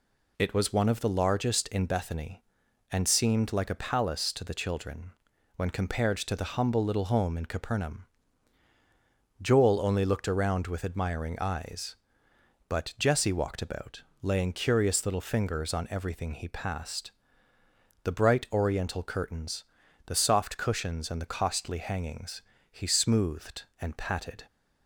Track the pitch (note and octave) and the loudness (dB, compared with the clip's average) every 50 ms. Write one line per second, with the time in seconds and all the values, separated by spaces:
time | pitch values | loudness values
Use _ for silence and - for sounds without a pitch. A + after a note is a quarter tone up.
0 | _ _ _ _ _ _ _ - G2+ F#2+ - G2+ G2+ - - G#2+ G2+ A2 A#2 A2+ | _ _ _ _ _ _ _ -2 -2 2 2 0 0 2 2 4 4 4 2 2
1 | - A2 F#2+ F#2+ F#2 F#2+ G2 G2+ - B2 A2+ - - - - G2 F#2 E2+ F#2 F2+ | 0 0 2 4 4 4 4 2 0 0 0 0 -2 -2 -2 -2 0 0 0 -4
2 | - - E2 D#2+ D2 D#2+ F#2 - _ _ _ _ _ _ _ _ _ _ - F#2 | -2 -4 -8 -8 -8 -8 -12 -16 _ _ _ _ _ _ _ _ _ _ -2 0
3 | F2+ - - - A#2+ A2+ A2 A2 A2 G#2+ - G2+ F#2+ - F#2+ _ - - - B2+ | 2 2 2 4 4 4 4 4 2 2 0 -2 -2 -2 -4 _ -4 -2 0 0
4 | A#2 F2 D#2 - - - - - E2+ E2 D#2+ - - F#2+ F2 D2+ - D2 D2 D#2 | 0 0 -2 -2 -4 -4 -6 -6 -8 -8 -6 -6 -4 -4 -4 -4 -6 -10 -12 -12
5 | E2+ F#2 - _ _ _ _ _ _ _ _ - F#2+ F2+ - - F#2+ F2+ - - | -12 -14 -18 _ _ _ _ _ _ _ _ -2 -2 -2 0 -2 -2 -2 0 2
6 | A#2+ G#2+ G#2 - - - G#2 F2 F#2 - - - B2+ B2 A#2 A#2 G#2+ G#2 G#2 G#2 | 2 2 2 0 -2 -4 -4 -4 -4 -4 0 0 2 2 2 2 2 2 0 0
7 | F#2+ F#2 A#2+ A2+ G2 F2 E2 E2 E2 - - F2+ - - A#2 G#2 F2 D2+ - - | 0 2 2 2 2 2 0 -4 -4 -4 -6 -8 -4 -2 -2 -2 -2 -4 -8 -12
8 | - _ _ _ _ _ _ _ _ _ _ _ _ _ _ _ _ _ _ _ | -16 _ _ _ _ _ _ _ _ _ _ _ _ _ _ _ _ _ _ _
9 | _ _ _ _ _ _ _ _ F#2+ - B2 C#3 C3 A2 G2+ G2 G2 G2+ G2+ G2+ | _ _ _ _ _ _ _ _ 2 6 8 8 8 8 6 6 4 2 4 4
10 | G2 F#2+ G2 - - G2+ F#2 G2 G2 G2 F#2+ F2+ E2+ F2 F2 E2+ - F#2 F2 G2 | 4 2 2 0 0 0 0 2 2 2 2 0 0 -2 -4 -4 -4 -4 -2 -2
11 | F#2 F2+ E2+ D#2+ D#2+ D#2+ F2 - - G2 F#2 D#2+ - - - - - - - _ | -2 -2 -2 -2 -4 -6 -4 -4 -2 -4 -2 -4 -6 -10 -10 -10 -10 -12 -12 _
12 | _ _ _ _ _ _ _ _ _ _ _ _ _ _ F2 E2 - - - - | _ _ _ _ _ _ _ _ _ _ _ _ _ _ -4 -2 -2 -4 -6 0
13 | - C3+ D3 C#3+ - G#2 F#2 E2+ D2 - - - - - - - - - - - | 2 2 4 4 2 2 2 0 -2 -2 -4 -10 -8 -8 -8 -10 -10 -14 -16 -20
14 | - _ _ _ - F#2+ G2 F#2+ F2+ F2+ F2+ - - C3 A#2+ A2+ G#2 G2 F2+ - | -20 _ _ _ -2 0 2 2 2 0 -2 -2 0 2 4 4 4 4 2 2
15 | - G#2 F#2 F2+ - - - A2+ G#2 F2 E2+ D#2 D#2 - - E2+ E2+ - G#2 F#2+ | 0 0 -2 -2 -4 0 0 0 0 0 -2 -4 -4 -2 -4 -4 -4 -4 -6 -4
16 | F#2+ F#2 E2 - F2 D#2+ D2+ - - E2+ - - - G2 E2 D#2 E2 - - - | -4 -6 -6 -4 -6 -8 -6 -8 -8 -10 -10 -6 -6 -6 -6 -6 -8 -10 -10 -10
17 | - - _ _ _ _ _ _ _ _ _ _ _ _ _ _ _ _ _ _ | -10 -12 _ _ _ _ _ _ _ _ _ _ _ _ _ _ _ _ _ _
18 | _ G2+ F2+ - A2 A2+ A#2+ B2+ - - - G#2 G#2 G2+ G2 F#2+ F2+ F2 - F#2 | _ -6 0 4 6 6 6 6 2 0 0 2 4 4 2 2 0 -2 -4 -6
19 | F2 - - G2 F2 - E2 E2 D#2+ D#2+ - - - _ _ _ _ _ _ _ | -6 -4 -4 -4 -4 -4 -6 -8 -6 -6 -8 -10 -10 _ _ _ _ _ _ _
20 | _ - F#2 - - - A2+ G#2 - - - - - B2+ A2 - - F2+ E2+ D#2+ | _ -4 0 0 4 4 4 4 4 0 -10 -4 -2 -2 -2 -2 -2 -4 -4 -4
21 | D#2+ - F2 E2+ E2+ - - - F#2+ F#2 - - - - F2+ F2 - - G2 F#2 | -4 -4 -4 -6 -6 -6 -2 -2 -2 0 0 -4 -6 -4 -6 -6 -4 -4 -4 -4
22 | F2 D#2 D#2+ E2 F2 - - - _ _ _ _ _ _ _ - G2 F2 - - | -4 -6 -8 -10 -12 -12 -14 -16 _ _ _ _ _ _ _ -8 -2 0 2 2
23 | - A#2 A2+ A2 G2 E2+ D2+ D2+ - - - - - _ _ _ - E2 D#2 - | 4 4 4 4 4 2 -2 -6 -12 -14 -16 -16 -16 _ _ _ -8 -8 -6 -6
24 | - - G2 E2 - - - - - _ _ _ _ _ _ _ _ | -4 -4 -4 -4 -4 -8 -14 -16 -20 _ _ _ _ _ _ _ _